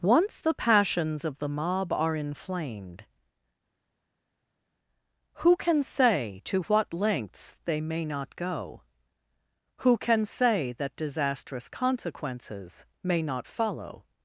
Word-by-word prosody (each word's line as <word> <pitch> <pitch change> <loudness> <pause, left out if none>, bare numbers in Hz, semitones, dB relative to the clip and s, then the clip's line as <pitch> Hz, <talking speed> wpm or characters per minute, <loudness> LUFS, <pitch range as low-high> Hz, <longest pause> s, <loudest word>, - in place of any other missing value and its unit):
Once 245 - +4
the 320 - +2
passions 175 -9 +3
of 150 -4 -3
the 145 - -3
mob 175 +6 -1
are 160 +1 +1
inflamed, 145 - -6 2.3
who 350 +1 +7
can 330 -4 +2
say 155 - +3
to 190 -2 0
what 215 0 +2
lengths 175 - -2
they 155 -3 0
may 160 +1 -3
not 140 -3 -5
go, 180 -2 -5 1.0
who 250 -1 +5
can 225 -1 +2
say 205 - +2
that 140 +2 -5
disastrous 140 -4 -2
consequences 130 - -4 0.2
may 175 -2 +1
not 130 -5 -4
follow? 220 -5 -4
160 Hz, 115 wpm, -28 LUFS, 140-215 Hz, 2.3 s, who